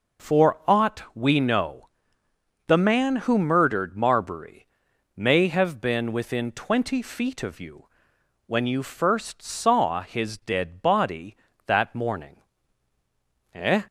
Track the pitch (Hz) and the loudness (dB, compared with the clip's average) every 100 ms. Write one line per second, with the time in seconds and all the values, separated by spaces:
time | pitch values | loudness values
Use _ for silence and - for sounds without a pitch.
0 | _ _ - 151 156 - - 202 214 - | _ _ 0 4 4 4 2 2 2 -4
1 | - - 131 147 127 110 80 65 - _ | -18 -2 2 2 2 2 0 -8 -20 _
2 | _ _ _ _ _ _ - 170 196 233 | _ _ _ _ _ _ 2 4 4 2
3 | 269 262 - 233 156 170 151 104 92 98 | 0 -2 0 2 4 4 4 0 -4 0
4 | 120 120 92 82 - - _ _ _ _ | 2 2 0 -12 -14 -20 _ _ _ _
5 | _ - 110 156 185 165 185 131 123 117 | _ -4 2 2 2 0 -2 -2 -2 -2
6 | 117 113 117 123 120 - - 240 247 262 | -2 -4 -4 -4 -6 -10 -2 -2 0 -6
7 | - - 247 262 101 - 82 73 _ _ | -8 -6 -6 -6 -10 -10 -16 -16 _ _
8 | _ _ _ _ _ 113 123 131 131 - | _ _ _ _ _ -2 0 -2 -6 -2
9 | 175 226 - - - - 233 240 95 87 | 0 0 -4 -16 -14 -2 2 2 0 -4
10 | - 120 110 107 - 92 87 90 160 208 | -6 -4 -4 -8 -4 -2 -2 -2 0 2
11 | 139 82 92 _ _ _ - 104 113 120 | 0 -6 -14 _ _ _ 0 2 2 -4
12 | 120 98 71 - _ _ _ _ _ _ | -4 -4 -10 -20 _ _ _ _ _ _
13 | _ _ _ _ _ 87 95 202 - | _ _ _ _ _ -6 -2 -2 -2